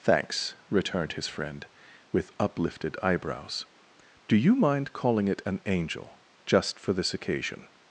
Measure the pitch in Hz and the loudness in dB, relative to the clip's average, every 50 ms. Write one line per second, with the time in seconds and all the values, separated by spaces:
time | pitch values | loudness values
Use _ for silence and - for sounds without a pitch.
0 | - - 87 73 - - - - - - - - - - 107 98 87 - - 92 | 4 4 4 4 2 -2 -6 -6 -6 -8 -10 -14 -8 0 0 0 0 2 -2 -2
1 | 80 76 - - - - - - 76 73 73 71 - - _ - - - - - | -2 -2 -4 -8 -8 -8 -6 -6 -8 -8 -8 -12 -16 -18 _ -20 -20 -20 -20 -20
2 | - _ - 92 - - - - 107 101 - - - - - - - 80 - - | -10 _ -2 -2 -2 -2 -4 -2 -2 -2 0 -2 -2 -2 -2 -4 -6 -6 -6 -2
3 | - 95 90 80 - 80 64 60 - - - - - _ _ _ _ _ _ - | 0 0 0 0 -2 -6 -8 -8 -10 -10 -10 -10 -10 _ _ _ _ _ _ -20
4 | - - _ _ _ - 120 104 120 180 247 277 202 147 143 139 139 - - - | -20 -20 _ _ _ 2 4 4 6 4 4 4 4 2 2 0 -2 -6 -8 -2
5 | - 123 117 107 101 98 92 - - 101 95 - _ 104 95 87 82 78 - - | 0 2 2 4 2 2 0 0 -2 -4 -4 -4 _ 0 0 0 0 -2 -6 -10
6 | - - - - _ _ _ _ _ - - 95 - - - - - - 95 92 | -10 -16 -20 -20 _ _ _ _ _ 4 4 4 4 2 -8 -6 -4 -2 0 0
7 | 85 - - - - - 82 69 64 - - - - - _ _ _ _ | 0 -2 -4 -4 -4 -2 -2 -2 -2 -6 -8 -10 -18 -20 _ _ _ _